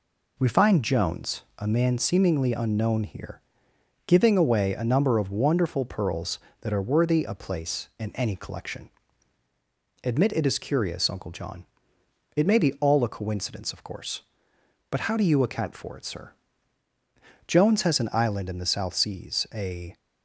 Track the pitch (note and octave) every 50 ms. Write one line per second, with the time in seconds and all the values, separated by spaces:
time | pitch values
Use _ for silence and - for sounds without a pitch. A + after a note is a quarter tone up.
0 | _ _ _ _ _ _ _ _ C3 A#2+ - E3+ G3+ G#3+ G3+ D3+ A2+ - C3+ A#2+
1 | G2 E2 E2+ - - - - - _ _ _ - G#2 G#2 A2 A#2+ B2 B2+ B2 A#2+
2 | - - F3 F#3 G3 F3+ D#3+ C#3+ C3 B2+ A#2 - A#2 A2 G#2+ G#2 A2+ A2+ A2 A2
3 | G#2+ F#2 - - - - - - _ _ _ _ _ _ _ _ _ _ _ _
4 | _ - F3 F3+ G#3 A3+ G#3 F#3+ E3 B2+ A#2 G#2+ G2 G2 G2 - A2+ A#2 B2+ C3+
5 | C#3+ C3+ A#2+ A2 G2+ F#2+ G2 G#2 B2 D3 E3 F3 F3 - - C#3+ B2+ B2+ - -
6 | G#2 F#2 F2+ E2 F2 - - - _ - _ _ - A2 G#2 G2+ G2 A2 C#3 D#3+
7 | E3+ E3 E3 D#3+ - - G#2 - - - F#2 E2 E2 - - - - _ _ -
8 | A2 G2+ - - B2+ A2+ F#2+ - - - F#2 F#2 - - - - - - _ _
9 | _ _ _ _ _ _ _ _ _ _ _ _ _ _ _ _ _ _ _ _
10 | - B2+ A2+ C3+ F#3 A3 - D#3+ C#3+ C#3 - - - - C#3 C3 G#2+ E2+ E2+ F#2
11 | - - F#2+ F#2 - F2+ E2+ - F#2 F2 - F2+ F2+ _ _ _ _ _ _ _
12 | _ _ _ _ _ _ _ D3+ D3+ F3+ G#3+ A3+ F#3 C3+ - - D3 C#3 C#3+ C#3+
13 | B2 A2 - - G#2 G#2+ G#2+ G2+ - - G#2+ G#2 G#2+ - - - _ - - -
14 | - - - - _ _ _ _ _ _ _ _ _ _ _ _ _ _ - -
15 | - - A3 G#3+ G#3 F3 D3+ C3+ B2+ A2+ - - G#2+ F2+ - - - - - -
16 | - - - - - - _ _ _ _ _ _ _ _ _ _ _ _ _ _
17 | _ _ _ _ _ - - _ _ - - E3+ G3 A3 A3+ - - F3+ D#3 -
18 | A#2+ G#2+ - A2+ A#2 A2+ G2+ G2 F#2+ F#2 F2+ F2+ F2+ - - G#2 F#2+ F2+ - -
19 | - A2 G2 - - - - - - - - A2 G2+ F#2 F2+ F2 F2 F2 F2+ _
20 | _ _ _ _